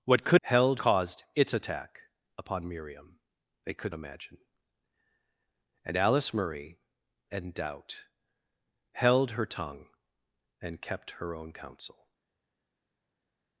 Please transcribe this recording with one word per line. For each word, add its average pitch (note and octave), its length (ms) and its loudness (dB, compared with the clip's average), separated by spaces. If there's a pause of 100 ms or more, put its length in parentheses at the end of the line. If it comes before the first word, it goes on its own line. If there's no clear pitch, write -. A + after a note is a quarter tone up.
What B2+ 200 6
could - 180 6
held B2+ 400 4
caused F#2 480 2 (100)
its C#3 200 4
attack - 480 -6 (340)
upon F2 320 -6
Miriam, D2+ 520 -12 (440)
they F2 80 -6
could F2 220 -6
imagine. D2+ 460 -14 (1500)
And E2+ 100 -6
Alice A2+ 380 2
Murray, D#2+ 460 -6 (500)
and F2+ 220 -8
doubt, D2 520 -10 (880)
held B2 400 4
her A2 140 -2
tongue D2 420 -8 (720)
and E2+ 200 -8
kept - 320 -8
her F2 220 -8
own D#2+ 180 -10
counsel. - 560 -14 (1500)